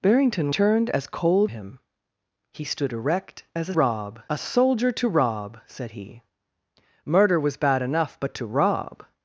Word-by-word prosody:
Barrington 210 - +3
turned 215 - +3
as 140 - -2
cold 185 +5 +2
him. 110 - -12 0.7
He 150 - -10
stood 140 -2 -3
erect 150 +12 -3
as 165 +1 -4
a 190 - -4
rob. 115 - -1
"A 150 - -1
soldier 250 -1 +2
to 240 +1 -1
rob!" 115 - -1
said 120 -4 -10
he. 110 +2 -14 0.8
"Murder 180 +2 +4
was 145 -2 -2
bad 135 -3 +2
enough 155 +5 -2
but 140 - -4
to 120 - -6
rob!" 105 - -1
150 Hz, 155 wpm, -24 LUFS, 120-195 Hz, 0.8 s, Murder